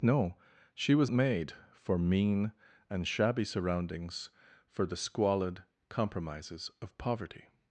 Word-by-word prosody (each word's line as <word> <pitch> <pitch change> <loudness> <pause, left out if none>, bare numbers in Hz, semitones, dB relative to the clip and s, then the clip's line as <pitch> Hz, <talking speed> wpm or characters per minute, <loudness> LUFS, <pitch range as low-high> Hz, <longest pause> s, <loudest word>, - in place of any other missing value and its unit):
No; 115 -8 +4 0.4
she 140 - +5
was 145 -5 +5
made 120 - +3 0.2
for 90 - -1
mean 100 +4 +3 0.4
and 90 -4 -3
shabby 110 0 +3
surroundings, 90 -3 -3 0.4
for - - -1
the - - -6
squalid 95 -2 +1 0.3
compromises 85 -6 -4
of - - -13
poverty. 120 -4 -4
100 Hz, 115 wpm, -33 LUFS, 90-115 Hz, 0.4 s, she